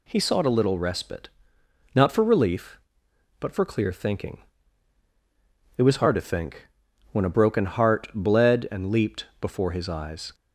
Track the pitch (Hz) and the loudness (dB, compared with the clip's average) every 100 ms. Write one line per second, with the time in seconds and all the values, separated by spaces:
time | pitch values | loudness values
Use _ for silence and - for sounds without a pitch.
0 | _ 202 - 196 147 113 104 92 87 90 | _ -4 0 0 2 2 0 -2 -4 -6
1 | - 50 - _ _ _ _ _ _ 131 | -10 -16 -16 _ _ _ _ _ _ 4
2 | 139 - 220 214 101 87 - - _ _ | 4 4 2 4 2 0 -8 -20 _ _
3 | _ _ _ _ 139 - 185 - 98 - | _ _ _ _ -8 -4 -4 -2 -4 -4
4 | 104 101 - - _ _ _ _ _ _ | -6 -6 -8 -14 _ _ _ _ _ _
5 | _ _ _ _ _ _ _ - 131 135 | _ _ _ _ _ _ _ 2 2 4
6 | 120 104 - 87 82 - _ _ _ _ | 2 0 -2 -6 -6 -12 _ _ _ _
7 | _ 110 90 113 107 110 95 - 113 110 | _ -2 0 2 2 2 -4 0 2 2
8 | - 107 95 107 120 120 123 101 95 113 | -4 -4 2 4 4 2 -2 -8 -2 0
9 | 107 - - _ - - 90 90 87 80 | 0 -4 -20 _ -10 -4 -4 -4 -6 -8
10 | 76 80 - _ _ | -8 -12 -16 _ _